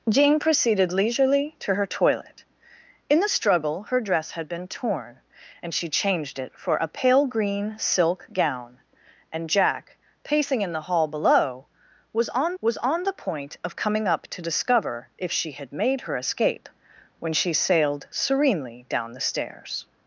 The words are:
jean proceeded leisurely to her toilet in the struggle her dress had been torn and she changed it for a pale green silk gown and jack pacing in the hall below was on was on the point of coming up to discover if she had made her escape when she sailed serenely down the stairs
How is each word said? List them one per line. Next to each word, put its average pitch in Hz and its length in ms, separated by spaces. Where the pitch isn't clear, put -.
jean 285 300
proceeded 214 520
leisurely 262 680
to 190 160
her 202 100
toilet - 580
in 302 120
the 415 100
struggle 170 540
her 254 180
dress 180 300
had 160 160
been 175 200
torn 127 520
and 170 100
she 165 180
changed 170 500
it 131 180
for 165 200
a 160 120
pale 262 380
green 214 520
silk 180 540
gown 127 460
and 165 200
jack 165 480
pacing 285 380
in 180 100
the 160 160
hall 170 180
below 151 600
was 226 160
on 339 320
was 220 160
on 330 260
the 381 80
point 147 500
of 175 140
coming 214 320
up 170 200
to - 140
discover 160 760
if 180 120
she - 220
had 135 180
made 247 300
her 151 160
escape - 540
when 160 140
she 170 180
sailed 151 580
serenely 160 800
down 117 240
the 131 160
stairs - 580